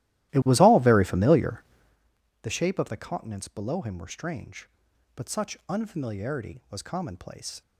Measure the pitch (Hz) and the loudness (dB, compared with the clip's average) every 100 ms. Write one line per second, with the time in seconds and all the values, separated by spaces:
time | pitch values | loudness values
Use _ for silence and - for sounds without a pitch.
0 | _ _ _ 139 131 123 202 226 123 107 | _ _ _ 0 2 8 8 8 6 6
1 | 92 90 113 156 85 - _ _ _ _ | 4 2 4 4 2 -8 _ _ _ _
2 | _ _ _ _ 110 - 170 190 143 110 | _ _ _ _ -8 -2 -2 -2 -6 -6
3 | - 175 113 101 - - 104 175 113 90 | -10 -10 -8 -10 -10 -10 -6 -6 -6 -10
4 | 92 - 165 156 92 - - _ _ _ | -12 -12 -10 -10 -12 -18 -20 _ _ _
5 | _ - 117 - 208 - - 196 220 160 | _ -14 -8 -6 -6 -10 -6 -6 -4 -6
6 | 123 101 113 147 98 - _ 101 - 180 | -6 -6 -6 -6 -8 -14 _ -14 -8 -8
7 | 175 90 - - - - _ | -8 -12 -16 -16 -16 -16 _